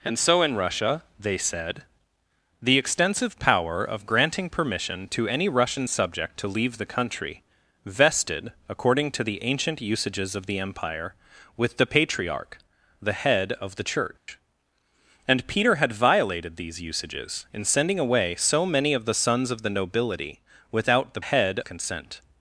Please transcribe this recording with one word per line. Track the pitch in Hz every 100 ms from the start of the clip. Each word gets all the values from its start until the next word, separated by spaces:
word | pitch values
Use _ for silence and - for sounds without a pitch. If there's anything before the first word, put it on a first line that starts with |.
And | - 113
so | - 175
in | 156
Russia, | 110 90 - 110 156 _ _
they | 104 95
said, | - 85 82 - - _ _ _ _ _ _ _
the | 120 131
extensive | - - 180 202 240 -
power | - 101 82 87
of | 107 110
granting | 101 113 156 175 180
permission | - 151 92 - 92 95
to | - 110
any | 131 196
Russian | 123 123 -
subject | 127 - 92 85 80 -
to | 101
leave | 101 123 117
the |
country | 101 - 120 - 71 - _ _ _ _
vested, | 101 92 151 - - 76 - - -
according | 101 123 131 147
to | -
the | 110 101
ancient | 117 139 - 156
usages | 107 110 - 101 95
of | 101
the | 92 98
empire, | 95 - 82 80 85 _ _ - -
with | - 117 -
the |
patriarch, | 131 151 156 - 87 71 - - _ _ _ _
the | 101
head | 101 143 107 95
of | - 98
the | 95
Church | 101 151 104 - - - _ _ _ _ _ _ _ _
and | - 131
Peter | - 196 226
had | 160 143
violated | 107 123 196 110 87 85 82
these | 82 82
usages | 82 80 85 71 57 - -
in | 107
sending | 104 139 165 196
away | 127 123 90
so | 87 - 151
many | 185 147 147
of | 135
the | 110
sons | 110 - 120 127
of | 113
the | 107
nobility | 101 92 113 120 90 73 - _ - _
without | 110 117 123 135
the | 110
head | - 135 98 98
consent. | - 87 - 87 - - _ _